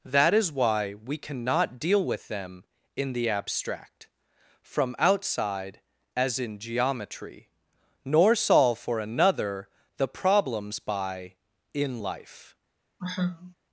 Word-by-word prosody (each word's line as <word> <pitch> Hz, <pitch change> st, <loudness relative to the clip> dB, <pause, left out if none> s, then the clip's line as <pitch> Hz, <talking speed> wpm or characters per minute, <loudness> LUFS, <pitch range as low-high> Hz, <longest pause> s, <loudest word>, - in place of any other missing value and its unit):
That 140 Hz, +6 st, +5 dB
is 215 Hz, -6 st, +4 dB
why 110 Hz, -7 st, +1 dB
we 120 Hz, +8 st, -6 dB
cannot 125 Hz, -3 st, -1 dB
deal 190 Hz, +8 st, +3 dB
with -, -, -4 dB
them 90 Hz, -3 st, -8 dB, 0.3 s
in 135 Hz, -1 st, -2 dB
the 120 Hz, -1 st, 0 dB
abstract, 100 Hz, -2 st, -4 dB, 0.5 s
from 130 Hz, -4 st, -2 dB
outside, 100 Hz, -, +1 dB, 0.4 s
as 125 Hz, -1 st, +1 dB
in 110 Hz, -4 st, -5 dB
geometry, 120 Hz, +4 st, -4 dB, 0.5 s
nor 165 Hz, -, +6 dB
solve 130 Hz, -, +5 dB
for 120 Hz, -1 st, -2 dB
another 105 Hz, -, +1 dB, 0.3 s
the 135 Hz, -, +1 dB
problems 130 Hz, -, +1 dB
by 95 Hz, -3 st, -5 dB, 0.4 s
in 140 Hz, -5 st, -2 dB
life. 100 Hz, -, -9 dB
120 Hz, 110 wpm, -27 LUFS, 105-140 Hz, 0.5 s, nor